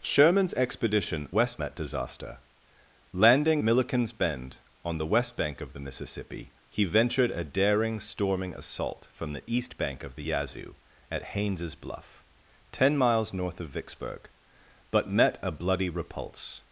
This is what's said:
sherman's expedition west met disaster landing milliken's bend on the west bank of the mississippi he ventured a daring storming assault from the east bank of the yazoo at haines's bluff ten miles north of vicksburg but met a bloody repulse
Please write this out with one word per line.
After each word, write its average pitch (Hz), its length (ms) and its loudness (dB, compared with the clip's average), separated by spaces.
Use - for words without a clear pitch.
sherman's 180 520 4
expedition 95 760 0
west 113 280 0
met 73 180 -4
disaster 64 640 -6
landing 139 520 6
milliken's 120 500 2
bend 67 440 -2
on 85 140 -2
the 78 80 0
west 110 280 2
bank 76 240 -4
of 67 140 -10
the 71 60 -10
mississippi 67 760 -8
he 104 160 2
ventured 113 460 2
a 85 120 -4
daring 104 560 2
storming 95 540 -2
assault - 580 -4
from 76 220 -6
the 69 140 -6
east 120 320 -4
bank 69 240 -4
of 69 100 -12
the 76 100 -12
yazoo 71 520 -4
at 78 140 -4
haines's 95 520 -2
bluff - 500 -14
ten 147 240 2
miles 117 360 2
north 90 280 -4
of 80 80 -6
vicksburg 62 600 -8
but - 180 2
met 110 320 4
a 95 100 -2
bloody 90 380 0
repulse - 720 -8